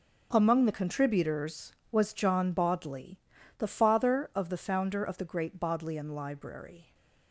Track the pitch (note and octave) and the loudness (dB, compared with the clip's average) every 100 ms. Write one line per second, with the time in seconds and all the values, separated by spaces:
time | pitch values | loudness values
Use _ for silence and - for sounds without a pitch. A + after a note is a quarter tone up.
0 | _ _ _ A3+ G#3+ B3 A#3+ - F#3 - | _ _ _ 4 6 6 4 0 -4 2
1 | C4+ G#3 D#3+ D3+ D3+ - - _ _ A3 | 2 4 0 -2 -6 -8 -18 _ _ 0
2 | G#3 - G3 F#3 F#3 F3 F3 F3+ D3+ C3+ | 0 0 2 2 0 0 0 0 -4 -10
3 | D3+ F#3+ _ - - _ G3+ - A3 A3 | -12 -20 _ -20 -20 _ -8 2 4 6
4 | B3 C4 D4+ G3+ F3 F3+ - F#3+ F#3+ G3+ | 4 0 -2 -6 -4 -6 -2 -2 -2 -4
5 | G3+ - F3 F3 E3 F3 E3+ E3 D#3+ D#3 | -6 -6 -6 -4 -6 -4 -4 -4 -4 -6
6 | D3 D3 C#3+ C#3+ C3 - - E3+ _ _ | -6 -8 -8 -10 -12 -12 -14 -18 _ _
7 | _ _ _ | _ _ _